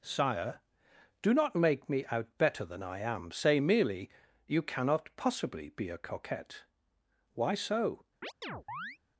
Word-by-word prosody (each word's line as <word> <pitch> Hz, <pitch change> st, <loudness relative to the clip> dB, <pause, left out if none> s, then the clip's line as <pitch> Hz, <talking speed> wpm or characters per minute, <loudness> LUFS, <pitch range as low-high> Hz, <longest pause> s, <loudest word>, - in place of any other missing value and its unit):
"Sire, -, -, -1 dB, 0.6 s
do 210 Hz, -, +5 dB
not 295 Hz, -5 st, +4 dB
make 155 Hz, -6 st, +4 dB
me 135 Hz, -1 st, 0 dB
out 115 Hz, 0 st, -3 dB
better 155 Hz, -3 st, +3 dB
than 90 Hz, +2 st, -11 dB
I 95 Hz, 0 st, -7 dB
am, 105 Hz, -6 st, -4 dB
say 150 Hz, -, +5 dB
merely, 140 Hz, -, +3 dB, 0.4 s
'You 160 Hz, +3 st, +3 dB
cannot 150 Hz, +1 st, 0 dB
possibly 255 Hz, -1 st, -2 dB
be -, -, -6 dB
a -, -, -7 dB
coquette.'" 425 Hz, 0 st, -8 dB, 0.7 s
"Why 195 Hz, -, +1 dB
so?" 210 Hz, +2 st, -1 dB
150 Hz, 130 wpm, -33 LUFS, -, 0.7 s, do